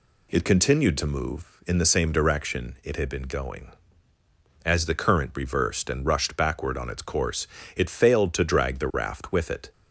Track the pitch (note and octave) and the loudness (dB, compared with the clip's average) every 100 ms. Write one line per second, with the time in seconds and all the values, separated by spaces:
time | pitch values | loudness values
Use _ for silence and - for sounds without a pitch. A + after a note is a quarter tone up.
0 | _ _ _ F2 - F#2+ - D3 B2 D2+ | _ _ _ -2 4 4 6 4 4 2
1 | D2+ C#2 B1 B1+ - _ - F2 E2 F#2 | -2 -4 -4 -8 -12 _ -2 2 2 2
2 | E2 D#2 D#2 D2 - - A#1+ C2 D#2 D#2 | 2 2 2 0 -4 -8 -8 -12 -8 -6
3 | C#2 C#2 C2 C#2 B1+ G1+ - - _ _ | -4 -6 -6 -6 -6 -10 -16 -20 _ _
4 | _ _ _ _ _ _ E2 E2+ E2 E2 | _ _ _ _ _ _ 0 2 2 0
5 | - F2 C2 C#2 C2 C#2 A1+ - - B1+ | 4 2 2 -4 -2 0 -2 -2 -6 -2
6 | C#2 D2 - - D#2 D2+ C2+ B1+ A#1+ A1+ | 0 0 0 0 -2 0 -4 -4 -8 -10
7 | - D2+ B1 - - - - - F2 - | -6 -2 -2 -4 -10 -14 -12 -2 -2 4
8 | A#2+ A#2 F#2+ - D#2+ D2 C2 B1+ C#2 B1+ | 6 6 2 2 2 2 0 -2 -4 -2
9 | G#1 - - F2+ D#2+ - - _ _ | -6 -8 -2 -2 -2 -8 -10 _ _